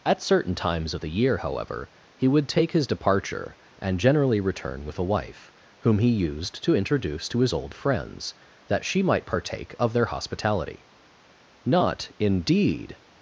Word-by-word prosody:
At 190 - +2
certain 180 - +2
times 85 -3 -2
of - - -6
the 80 -1 -6
year, 120 +9 +2
however, - - -6 0.3
he 130 - +3
would 145 0 +4
take 160 +7 +2
his 160 -6 +3
departure, 100 -3 -1 0.2
and 95 -1 -1
generally 130 - +4
return 95 -7 -4
with 75 - -10
a 95 - -2
wife, 105 +2 -4 0.3
whom 110 -3 +4
he 120 +4 +4
used 85 -5 -2
to 170 - +5
introduce 100 - -1
to 120 - 0
his 130 -1 +4
old - - -5
friends, - - -3 0.3
that - - 0
she 190 - +1
might 180 -5 +2
partake - - -5
of 120 -1 +2
their 120 -1 +4
hospitality. - - -3 0.8
Not, - - +2
indeed 105 - +2
110 Hz, 165 wpm, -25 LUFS, 90-135 Hz, 0.8 s, to